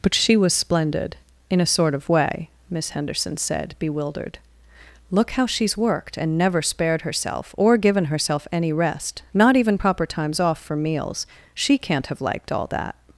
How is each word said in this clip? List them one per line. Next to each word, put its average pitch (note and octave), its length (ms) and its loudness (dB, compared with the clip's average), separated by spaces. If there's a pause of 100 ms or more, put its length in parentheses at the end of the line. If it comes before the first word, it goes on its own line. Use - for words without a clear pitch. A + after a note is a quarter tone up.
"But - 120 2
she - 220 4
was F#3+ 180 4
splendid, - 600 0 (340)
in F3+ 120 2
a F3 40 4
sort D#3+ 280 2
of C#3+ 160 -6
way," D#3+ 400 0 (200)
Miss E3 220 -6
Henderson D3 460 -4
said, - 400 -4
bewildered. D3 600 -6 (720)
"Look G3+ 200 2
how C4 140 2
she's A3 320 0
worked, G#3+ 400 -2
and D#3+ 200 0
never F3 240 2
spared D#3+ 400 0
herself, - 560 -6
or A#3 200 6
given G3+ 280 4
herself D3 460 -2
any E3+ 200 0
rest, - 520 -2 (100)
not A#3 240 6
even A3 200 2
proper F3+ 300 0
times - 340 -4
off E3+ 200 0
for - 160 -8
meals. D3+ 500 -4 (300)
She - 220 2
can't D3 300 -2
have - 140 -6
liked - 300 -4
all - 160 -2
that." - 280 -4 (220)